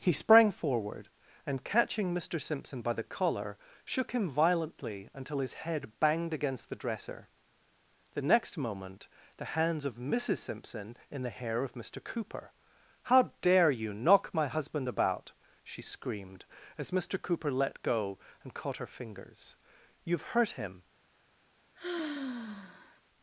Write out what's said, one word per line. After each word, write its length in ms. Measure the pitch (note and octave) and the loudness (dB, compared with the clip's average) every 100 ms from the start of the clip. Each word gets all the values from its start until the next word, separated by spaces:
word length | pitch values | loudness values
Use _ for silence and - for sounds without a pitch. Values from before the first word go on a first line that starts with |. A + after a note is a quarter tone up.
He 120 | - | 4
sprang 380 | D#3 - A3 A3 | 2 10 10 10
forward 580 | - D3 A#2+ G#2 A2+ G#2 _ _ - | 2 0 0 -2 -8 -14 _ _ -10
and, 180 | - C3+ | -4 -4
catching 480 | - A3 - - F#3 | 2 2 2 0 0
Mister 280 | F3 - D#3+ | -2 -2 -4
Simpson 420 | - C#3 - B2+ | -2 -4 -4 -4
by 120 | A#2 | -2
the 100 | A2 | -2
collar, 520 | A2 - F3+ A2+ G#2+ G2+ - - | -4 0 0 0 -4 -8 -18 -20
shook 280 | - - B3 | -4 -4 0
him 140 | B3 F#3 | 0 0
violently 840 | C3 E3 F3 D#3 - B2 G2+ F#2+ | 4 4 4 -2 -4 -6 -6 -8
until 260 | C#3+ C3 D3 | -10 -4 -2
his 140 | C3+ | -2
head 380 | - E3 D#3+ B2 _ | -4 -4 -4 -4 _
banged 340 | D#3 E3 E3+ | 2 2 -2
against 360 | D#3 C#3+ C3 - | -2 -2 -2 -8
the 60 | |
dresser. 520 | B2 B2 A2 - G2 - _ _ _ _ _ _ _ _ | -6 -4 -4 -6 -10 -14 _ _ _ _ _ _ _ _
The 80 | - | -4
next 340 | C#3 A#3 - - | 2 2 2 -4
moment 500 | B2 G2 F#2+ F#2+ - - - - | -4 -4 -6 -10 -18 -20 -20 -10
the 160 | C#3 | -4
hands 320 | D#3+ E3 D#3+ | 0 0 0
of 140 | C3+ A2+ | -4 -4
Missus 400 | B2+ A#3+ - - | -2 -2 0 -2
Simpson 580 | - A2 - A2+ G2+ A#2+ - | -2 -6 -6 -8 -8 -12 -10
in 100 | C#3 | -6
the 80 | B2+ | -6
hair 340 | - A#2+ A2+ | -4 -2 -2
of 120 | C3+ | -2
Mister 240 | A#2+ - C3 | -6 -10 -10
Cooper. 520 | - A#3 - - - _ _ _ _ _ | -6 -6 -6 -10 -12 _ _ _ _ _
"How 260 | - B3+ E3+ _ | 4 6 6 _
dare 260 | F3+ F#3 E3 | 4 6 6
you 240 | B2 A2 | 4 -2
knock 400 | G#2 C3 F#3+ - | 0 6 6 6
my 140 | E3+ C#3 | -2 0
husband 420 | D#3 D3 D3+ C3 | -2 -2 -4 -2
about!" 460 | A2+ G2+ F2+ - _ _ _ | 2 2 0 -8 _ _ _
she 160 | - - | -14 -8
screamed, 640 | - - C3+ G#2 F#2+ F#2+ - - - - | -8 -6 -4 -6 -8 -14 -18 -20 -16 -8
as 160 | C#3+ | -2
Mister 240 | F3+ - F#3+ | -2 0 -4
Cooper 340 | - F3 D3+ | -2 -2 0
let 320 | C3 C3+ - | 0 0 0
go 360 | C#3+ A#2 G2+ G2 - - | 0 2 0 -4 -14 -18
and 140 | C3+ | -12
caught 220 | - D3 C3 | -6 -6 -6
her 100 | B2 | -8
fingers. 680 | - A#2 G2 - - - - _ - - _ | -8 -10 -10 -14 -12 -14 -14 _ -20 -20 _
"You've 260 | - E3+ - | -2 -2 0
hurt 200 | A#3 A3+ | 2 2
him." 320 | - G2+ F#2 _ _ _ _ _ _ _ _ _ - F4+ E4+ D#4 C#4+ C4+ A#3+ A3+ G3+ F#3+ - - - _ _ | 0 -8 -8 _ _ _ _ _ _ _ _ _ -12 -6 -4 -4 -6 -6 -6 -8 -12 -14 -20 -20 -20 _ _